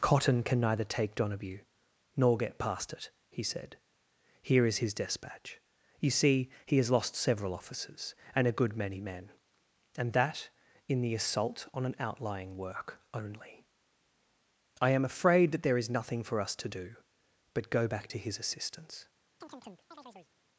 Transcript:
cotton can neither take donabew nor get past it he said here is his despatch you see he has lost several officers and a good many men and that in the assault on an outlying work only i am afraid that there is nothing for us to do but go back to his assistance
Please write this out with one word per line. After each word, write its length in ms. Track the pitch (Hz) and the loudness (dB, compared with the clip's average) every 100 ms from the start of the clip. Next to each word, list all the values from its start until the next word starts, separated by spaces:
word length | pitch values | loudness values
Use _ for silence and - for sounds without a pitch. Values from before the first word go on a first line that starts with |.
cotton 400 | - 143 - 123 | 6 4 4 2
can 180 | 113 123 | 2 2
neither 240 | 117 110 | 2 0
take 320 | 107 - 107 | -2 -2 -2
donabew 460 | - 104 101 101 95 _ _ _ _ _ - | -2 -4 -4 -8 -12 _ _ _ _ _ 4
nor 180 | 123 | 4
get 220 | 117 117 - | 4 -2 -4
past 340 | 113 92 - | -4 -4 -8
it 200 | - - _ _ | -12 -14 _ _
he 140 | - | -8
said 340 | 107 - - - _ _ _ _ _ _ | -6 -6 -10 -20 _ _ _ _ _ _
here 240 | - 131 | 4 6
is 140 | 117 107 | 6 2
his 160 | 113 | -2
despatch 680 | 104 - - - - - - _ _ _ _ | -4 -6 -6 -8 -14 -16 -18 _ _ _ _
you 100 | 143 | 0
see 400 | - 147 135 127 - | 4 4 4 0 -10
he 120 | - 135 | 2 2
has 120 | 117 | 4
lost 260 | 123 - | 2 2
several 380 | - - 110 98 | -2 0 0 -2
officers 640 | 87 - - - - - - - | -6 -8 -12 -12 -12 -14 -14 -4
and 140 | 131 123 | 0 2
a 40 | |
good 240 | 110 117 | 2 0
many 240 | 110 98 95 | 0 -4 -4
men 320 | 101 90 - - _ _ _ _ _ | -8 -10 -14 -20 _ _ _ _ _
and 180 | - 120 | -4 0
that 360 | 123 139 - - _ _ _ - | 2 2 -2 -14 _ _ _ -2
in 140 | 131 | 0
the 120 | 120 | 2
assault 540 | 113 - 110 113 - - | 0 0 0 0 -4 -10
on 140 | 131 | -4
an 100 | 127 123 | -4 -2
outlying 580 | 117 - 110 98 95 95 | -6 -4 -6 -6 -8 -8
work 420 | 92 95 - - _ | -8 -8 -10 -14 _
only 540 | 120 104 107 - - _ _ _ _ _ _ _ _ _ _ _ - | -8 -8 -10 -16 -20 _ _ _ _ _ _ _ _ _ _ _ 0
i 80 | 127 | 2
am 160 | 135 | 4
afraid 460 | 135 - 180 180 170 | 0 2 6 8 6
that 100 | 156 | 4
there 160 | 147 123 | 2 2
is 100 | 110 | 2
nothing 360 | 120 - 117 | -2 -2 -6
for 180 | 110 110 | -2 -2
us 140 | 98 | -2
to 140 | - 113 | -4 -6
do 260 | 98 92 117 _ _ _ _ _ | -8 -12 -16 _ _ _ _ _
but 160 | - - | -6 0
go 180 | 123 117 | 0 0
back 220 | 107 - | -2 -6
to 120 | 107 | -8
his 200 | 110 - | -6 -6
assistance 680 | - - - - 165 - - _ _ _ 311 262 240 180 _ 302 254 208 151 _ _ | -8 -6 -8 -10 -16 -18 -20 _ _ _ -18 -16 -18 -20 _ -20 -20 -20 _ _ _